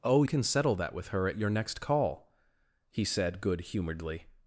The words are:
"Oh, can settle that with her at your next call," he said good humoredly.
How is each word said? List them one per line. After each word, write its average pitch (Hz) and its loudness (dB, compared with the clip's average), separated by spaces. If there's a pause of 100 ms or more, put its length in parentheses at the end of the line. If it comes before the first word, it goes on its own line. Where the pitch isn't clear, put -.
"Oh, 135 6
can 139 2
settle 139 2
that 85 -4
with - -8
her 95 0
at 95 -2
your 104 0
next 107 -2
call," 139 0 (580)
he - -2
said 95 -2
good 90 0
humoredly. 82 -6 (200)